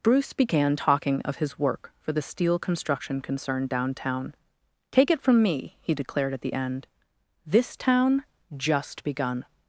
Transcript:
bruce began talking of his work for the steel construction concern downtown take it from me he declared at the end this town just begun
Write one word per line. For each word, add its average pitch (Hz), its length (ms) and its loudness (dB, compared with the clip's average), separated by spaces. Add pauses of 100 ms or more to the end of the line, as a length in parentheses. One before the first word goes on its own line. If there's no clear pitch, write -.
bruce 262 300 2
began 147 440 2
talking 143 480 2
of - 140 -6
his 147 220 -6
work - 400 -2
for 151 140 -6
the 147 80 0
steel 170 360 0
construction 147 640 -4
concern 135 480 -4
downtown 131 640 -4 (580)
take 269 180 6
it 311 100 2
from 240 220 4
me 160 400 0
he 156 120 -2
declared 135 380 -2
at 135 80 -6
the - 140 -4
end 131 340 -4 (580)
this 202 300 2
town 262 480 2 (320)
just 143 500 -2
begun 127 420 -4 (240)